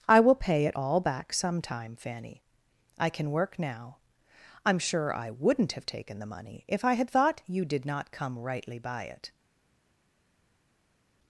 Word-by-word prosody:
"I 225 0 +11
will 255 +4 +9
pay 160 - +2
it 155 - 0
all 140 +6 +2
back 150 -7 -3
some 175 -3 +1
time, 115 -5 -8
Fanny. 115 -1 -11 0.5
I 165 - +2
can 155 -2 -4
work 180 +5 -1
now. 125 -4 -7 0.7
I'm 200 -4 +5
sure 155 -2 0
I 115 -2 -6
wouldn't 200 - +2
have - - -12
taken 105 - -8
the 105 - -10
money 110 +2 -14
if 205 +4 -2
I 250 0 +5
had 255 0 0
thought 280 +5 +4
you 185 0 -2
did 145 -3 -3
not 145 0 -5
come 130 -5 -7
rightly 125 -1 -7
by 120 -2 -7
it." - - -13
150 Hz, 170 wpm, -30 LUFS, 125-190 Hz, 0.7 s, I